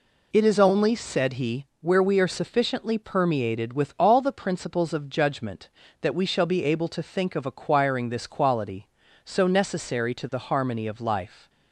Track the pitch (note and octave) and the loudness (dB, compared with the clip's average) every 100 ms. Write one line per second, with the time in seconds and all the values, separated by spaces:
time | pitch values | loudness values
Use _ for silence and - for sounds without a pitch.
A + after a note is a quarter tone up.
0 | _ _ _ G#3+ G#3+ G3+ G3 G3 G#3+ A#3 | _ _ _ 4 4 6 6 6 2 0
1 | - D3+ C3 B2+ A#2+ A#2+ - _ D#3+ F#3 | -2 0 0 -2 -4 -4 -10 _ 2 2
2 | F#3+ G3 F#3 - F3 A#3 A#3+ B3 A3+ A3+ | 4 2 2 -2 -2 -2 -2 -4 -4 -6
3 | - G3 F3 D3 A#2 A2+ A#2 B2+ C#3+ - | -2 0 2 2 0 -2 -4 -2 -4 2
4 | F#3 B3 C4+ - G3 F3+ F3+ F3 E3 D#3+ | 4 4 2 -4 -6 -4 -4 -2 -2 -4
5 | C#3+ D#3+ D3 C3+ A2 F#2 - _ - _ | -4 0 0 -2 -10 -10 -18 _ -20 _
6 | D#3 C3+ F#3+ - E3+ F3+ C#3+ D#3+ E3 - | -4 -2 -2 0 0 0 0 0 -2 -6
7 | - - F#3 D#3+ C3 - - C#3+ C#3 C3 | -6 -4 -4 -4 -6 -10 0 2 2 0
8 | A#2+ A#2 - - C#3 A#2+ G#2 F#2+ - _ | -2 -6 -8 0 0 0 -4 -10 -16 _
9 | _ _ - - F#3 F#3 F#3+ E3+ - B2 | _ _ -6 0 4 2 0 -6 -4 -2
10 | A#2 B2 C3 B2+ - C#3+ C3 A2+ A2 G#2 | -2 -4 -6 -8 -2 -2 0 -4 -6 -4
11 | A2+ G#2 F#2+ - _ _ _ | -2 -2 -4 -16 _ _ _